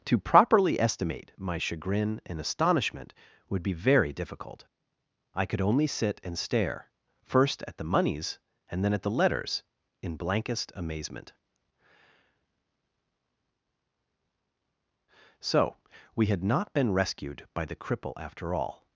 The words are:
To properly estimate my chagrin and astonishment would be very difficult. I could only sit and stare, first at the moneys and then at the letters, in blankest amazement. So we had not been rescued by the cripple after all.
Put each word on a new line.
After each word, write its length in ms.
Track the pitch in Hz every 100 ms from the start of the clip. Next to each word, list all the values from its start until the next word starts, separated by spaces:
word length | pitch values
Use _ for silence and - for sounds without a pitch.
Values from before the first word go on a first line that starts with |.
To 120 | - 113
properly 600 | - 170 233 214 185 -
estimate 520 | 117 - 85 69 - -
my 200 | 95 85
chagrin 640 | - 85 92 101 107 110
and 140 | - 80
astonishment 720 | - - 165 160 - 139 123 - - _ _
would 140 | 95
be 100 | 92
very 380 | 85 104 139 76
difficult. 540 | 73 85 - - - - _ _ _ _ _ _
I 120 | 92
could 160 | 95 92
only 260 | 95 127 151
sit 320 | - 107 -
and 140 | 92 85
stare, 520 | - 117 85 - - _ _ _
first 400 | _ 127 139 - -
at 100 | -
the 60 |
moneys 560 | 80 90 104 76 - - _ _ _
and 140 | 90
then 100 | 101
at 100 | 101
the 80 | 104
letters, 520 | 120 180 62 50 - _ _ _ _
in 160 | 85 80
blankest 540 | 87 104 110 117 -
amazement. 580 | - 82 78 78 55 - _ _ _ _ _ _ _ _ _ _ _ _ _ _ _ _ _ _ _ _ _ _ _ _ _ _ _ _ _ _ _ _ _ _ _ _ _ _ - - _
So 360 | - 156 78 - _ - -
we 120 | - 107
had 160 | 98
not 300 | 95 139 208
been 200 | 147 123
rescued 540 | 95 92 - 71 69 -
by 120 | -
the 100 | 80
cripple 380 | 80 - - 80 -
after 360 | 78 - 85
all. 320 | 87 60 - _